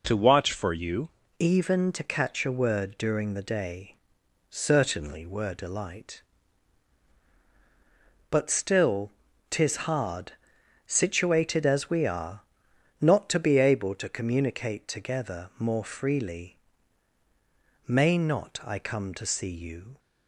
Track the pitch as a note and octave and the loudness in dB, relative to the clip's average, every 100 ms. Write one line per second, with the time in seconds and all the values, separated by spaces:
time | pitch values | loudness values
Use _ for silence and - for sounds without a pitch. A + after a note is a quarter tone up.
0 | - A2 A2 C#3+ - - G2 E2+ E2+ F#2 | 2 6 8 8 4 -2 -2 -2 -2 -4
1 | D#3 _ _ _ E3+ F#3 F3 F#3 F#3 - | -6 _ _ _ 2 2 2 0 0 -2
2 | D3+ - C3 - C#3 B2+ A#2+ G#2 G2 - | -6 -2 -2 -2 -4 0 0 0 -4 -4
3 | A2 G#2+ G#2 G2 G2 A2 F#2 F2 F#2+ _ | -2 -2 -2 -6 -4 -4 -4 -10 -16 _
4 | _ _ _ _ _ - - D3 C3 F#2+ | _ _ _ _ _ -8 4 4 4 -2
5 | D2 D#2 E2 G2+ G#2 F2 F2+ G2+ F#2+ F#2+ | -6 -10 -10 -6 -6 -6 -8 -6 -8 -12
6 | - - _ _ _ _ _ _ _ _ | -18 -20 _ _ _ _ _ _ _ _
7 | _ _ _ _ _ _ _ _ _ _ | _ _ _ _ _ _ _ _ _ _
8 | _ _ _ D3+ - - - F#3+ D3+ G2 | _ _ _ -2 0 -4 2 4 4 2
9 | G2+ _ _ _ _ - D3+ - - D#3 | -6 _ _ _ _ 0 0 0 -2 -2
10 | G#2 F2 G2+ - _ _ _ _ _ - | -2 -4 -10 -20 _ _ _ _ _ 0
11 | F#3 - F3 E3 D#3+ E3 D3 C#3 - E3+ | 0 0 2 2 2 2 2 2 0 0
12 | B2+ F2 E2 G#2 _ _ _ _ _ _ | 0 -2 -6 -10 _ _ _ _ _ _
13 | D#3 G3+ - F3 E3 C#3 C3+ C3 G2 G2 | 4 4 2 0 4 6 6 4 0 -6
14 | - - A#2 B2+ C3+ - A#2 G#2 - G#2+ | -8 -6 -2 0 0 -4 -8 -8 -10 -12
15 | G2+ C3 A2 F2 F2+ - A2+ A2+ G2+ - | -6 -6 -6 -10 -12 -4 -2 -2 -4 -6
16 | C3+ C#3+ G2+ E2+ F2+ _ _ _ _ _ | -2 -2 -4 -8 -14 _ _ _ _ _
17 | _ _ _ _ _ _ _ _ - B2 | _ _ _ _ _ _ _ _ -2 2
18 | D#3 F3 D#3+ B2+ - - - G2+ - A2 | 4 2 0 -2 -6 -14 -8 -6 -6 -6
19 | G2 F2+ G#2+ - G2 E2+ E2 E2 G2+ C3+ | -6 -6 -6 -6 -6 -8 -10 -12 -16 -20
20 | _ _ | _ _